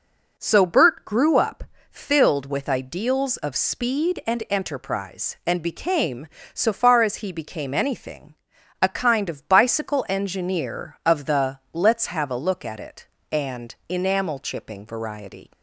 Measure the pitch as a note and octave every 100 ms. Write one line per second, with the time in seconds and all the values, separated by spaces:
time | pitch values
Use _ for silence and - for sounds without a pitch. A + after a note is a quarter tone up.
0 | _ _ _ _ - G#3 F3+ A#3+ E4 -
1 | - G#3+ D4+ C#4+ B2+ - - - _ -
2 | - F#3+ F#3 C#3+ C3+ C#3+ - C3 C3 F3
3 | A#3 C4+ C4+ - D3 - - - A#3+ C4+
4 | E4 F4+ - A#3 - G3 F#3 C3+ - A2
5 | F#2+ - - - - F3+ D#3+ - - F#4
6 | F3 B2 D3+ - - - - - B3 A#3+
7 | A3 - G3+ E3 D3 D#3+ C3+ C#3+ C4 A#3
8 | - C#2+ - _ _ _ _ _ F#3+ -
9 | B3 A3 F#3 C#3+ _ F#3+ B3 - D4+ C#4+
10 | - G3 G3 F#3 F3+ F#3 B2+ A2+ A#2+ -
11 | E3 D#3 C#3+ C#3+ C3+ C3+ _ D#3+ G3 A#3
12 | - F3 C#3+ B2+ E3 F3+ A#2+ G#2+ D2+ -
13 | - _ _ D3+ C#3 B2 A#2+ - - F3+
14 | F#3 G3 F#3+ C#3 - A#2+ - G2+ G#2+ A2+
15 | A2 G#2+ G#2 G#2+ - _